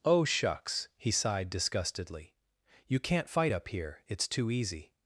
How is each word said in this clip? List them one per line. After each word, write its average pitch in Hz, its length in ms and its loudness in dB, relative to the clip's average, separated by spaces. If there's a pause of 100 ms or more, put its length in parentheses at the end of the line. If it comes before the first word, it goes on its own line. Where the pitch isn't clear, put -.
"Oh, 170 220 6
shucks," - 720 -2
he 113 140 0
sighed 98 380 0
disgustedly. 90 840 -4 (520)
"You 131 120 2
can't 175 300 0
fight 165 260 2
up 90 180 -2
here 80 380 -6
it's - 220 -4
too 117 220 0
easy." 95 420 -4 (120)